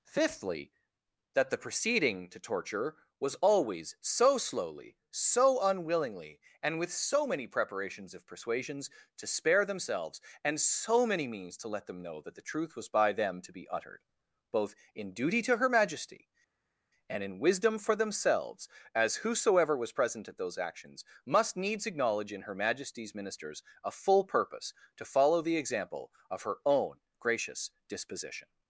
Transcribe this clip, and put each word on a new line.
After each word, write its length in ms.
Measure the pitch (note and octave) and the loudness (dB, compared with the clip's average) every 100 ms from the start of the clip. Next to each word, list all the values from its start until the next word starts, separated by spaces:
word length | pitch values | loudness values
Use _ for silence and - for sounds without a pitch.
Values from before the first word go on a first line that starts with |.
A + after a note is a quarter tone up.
"Fifthly, 640 | _ C#4 D#4 - G2 D#2+ D2 _ _ _ _ _ _ | _ 0 0 0 -6 -6 -8 _ _ _ _ _ _
that 160 | C3+ C3 | 0 0
the 80 | B2+ | -2
proceeding 680 | A#2+ - A3 A#3+ C#3 F#2+ F2+ | -4 -4 0 2 2 0 -10
to 120 | G2+ | -14
torture 580 | - F#2+ - G#2 C#3 - _ _ | -4 -4 -2 -4 -4 -6 _ _
was 160 | C3+ - | -6 2
always 560 | F#3+ G#3 A#2+ E2+ D#2+ - | 4 6 2 -4 -10 -10
so 380 | - - B3+ C4+ | -6 4 4 4
slowly, 600 | - B2 E2+ D2+ - _ _ | -2 -4 -4 -8 -16 _ _
so 500 | - - A#3+ C4+ C4 | -4 0 4 4 4
unwillingly, 760 | G3 F#3+ D#3+ E3+ C#3 F#2+ D2+ D2+ _ _ | 2 0 0 0 0 -6 -12 -18 _ _
and 160 | D3 D#3+ | -4 -2
with 140 | F3 | -4
so 340 | - - C#4 C#4+ | -4 0 0 0
many 220 | D#3+ A2+ | -4 -2
preparations 640 | B2 G#2+ G2 G2 - F#2 | -2 -2 -4 -6 -10 -14
of 120 | F2+ _ | -16 _
persuasions 600 | - - A#2+ C3 C#3 C3+ - _ - | -12 -4 -2 -2 -10 -10 -14 _ -12
to 100 | - | -8
spare 380 | - D#3+ F#3+ | -2 4 4
themselves, 560 | G3+ F#3+ - G2 D#2+ - - - | 2 -4 -4 -4 -4 -10 -20 -6
and 160 | D3 D3+ | -4 0
so 440 | - - - A#3+ | 0 0 2 4
many 220 | A#3+ F#3+ C3+ | 4 0 -2
means 300 | G#2+ F2+ - | -6 -10 -10
to 100 | A2+ | -6
let 200 | G#2 - | -6 -6
them 140 | F2+ | -10
know 200 | F2 D#2 | -10 -10
that 140 | E2 | -12
the 120 | E2 - | -14 -8
truth 300 | D#3 E3 - | -6 -6 -8
was 100 | G#2+ | 0
by 240 | G#2+ G#2+ | 4 4
them 300 | G2+ G2+ F2+ | 2 -2 -4
to 100 | F2+ | -12
be 160 | F#2 E2 | -16 -8
uttered, 380 | F2 - G1+ _ _ _ _ _ | -8 -8 -20 _ _ _ _ _
both 200 | A2 G2+ - _ | -2 -2 -6 _
in 180 | A#2 G2+ | -12 -10
duty 300 | F2+ C#3 A#3 | -4 0 0
to 140 | A3 A3+ | 2 2
her 120 | B3+ | 4
majesty, 600 | A#3+ G#3 C#3+ - - _ _ _ _ _ _ _ _ _ | 4 2 -2 -12 -16 _ _ _ _ _ _ _ _ _
and 160 | G#2 | -6
in 160 | G2 F#2 | -6 2
wisdom 360 | D3 F#3+ A3+ G#3+ | 2 4 0 0
for 200 | - G#3+ | 0 0
themselves, 720 | A3 G3+ F3+ A2 B1 - - - - | 0 0 2 2 0 -12 -18 -20 -4
as 320 | A#2 A2 - A3 | 2 2 2 -2
whosoever 500 | A3+ A#3 F#3 D#3 C#3+ | 2 6 6 6 2
was 160 | A2+ | -2
present 360 | - A#2+ A2+ - | 0 0 -2 -12
at 80 | - | -6
those 220 | F#2 F2+ | -6 -4
actions 460 | E2+ - D2 C#2+ - - | -6 -8 -18 -20 -20 -18
must 320 | - F#3 A3 F#3 | 2 2 2 -2
needs 300 | G3 G#3+ A3+ | -4 -4 -6
acknowledge 460 | D#3+ B2 G#2+ G#2 | 0 2 2 -2
in 100 | G2+ | -8
her 120 | - | -8
majesty's 640 | F#2+ G#2+ B2+ C#3 - G#2+ G#2 | -2 0 0 -6 -10 -10 -8
ministers 480 | G2 - D2+ D2+ - - | -10 -10 -12 -12 -18 -10
a 80 | - | -8
full 340 | - - G3 | -2 4 4
purpose 480 | F#3+ A#2 G2 - - - _ - | 6 0 0 -6 -12 -14 _ -16
to 80 | |
follow 380 | C#3 C3+ C#3+ E3+ | -2 4 6 4
the 140 | D#3+ D#3+ | 2 -2
example 560 | B2 A2+ F2+ D2 B1+ _ _ | 0 -2 -2 -8 -10 _ _
of 140 | F#2 | -6
her 140 | A2+ G2 | -4 0
own 360 | C#3+ C#3 F2+ C#2 _ _ | 2 4 2 -6 _ _
gracious 540 | A#2 A#2 - - - _ _ | -2 -2 -4 -8 -12 _ _
disposition."... 580 | G#2 - F#2+ D2 - - _ | -12 -8 -10 -10 -12 -18 _